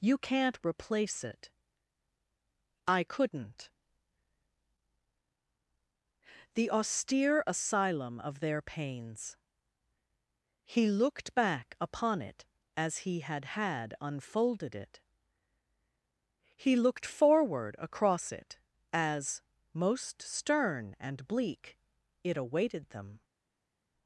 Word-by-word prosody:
You 260 +6 +6
can't 260 -1 +2
replace 210 +5 -1
it. - - -11 1.4
I 180 -1 +5
couldn't" 150 - -3 2.9
The 225 -2 +2
austere 270 +7 +3
asylum 175 - +1
of 145 0 -8
their 150 -1 -1
pains. 125 -8 -8 1.3
He 230 -2 +3
looked 240 +8 +1
back 190 - +2
upon 215 +2 -1
it - - -14 0.3
as 160 0 0
he 180 -3 -3
had 150 +3 -6
had 160 - -2
unfolded 205 - -1
it. - - -13 1.5
He 265 - +4
looked 250 +1 +3
forward 295 - +5
across 180 +2 +1
it - - -12 0.3
as, 150 -3 0 0.3
most 195 +10 -1
stern 160 - 0
and 135 0 -8
bleak, 245 +3 -3 0.5
it 175 -3 -1
awaited 160 - -2
them. 100 0 -13
180 Hz, 90 wpm, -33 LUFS, 145-235 Hz, 2.9 s, You